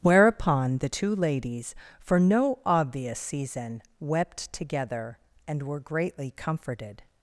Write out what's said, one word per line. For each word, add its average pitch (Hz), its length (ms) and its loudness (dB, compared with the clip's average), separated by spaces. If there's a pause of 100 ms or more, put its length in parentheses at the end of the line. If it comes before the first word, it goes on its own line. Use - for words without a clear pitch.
Whereupon 175 760 4
the 139 100 -2
two 202 260 -2
ladies, 131 640 -2 (260)
for 180 200 4
no 240 440 4
obvious 135 540 0
season, 123 640 -6 (180)
wept 160 540 -4
together 120 680 -6 (260)
and 147 180 -4
were 143 180 -6
greatly 156 560 -4
comforted. 117 680 -8 (200)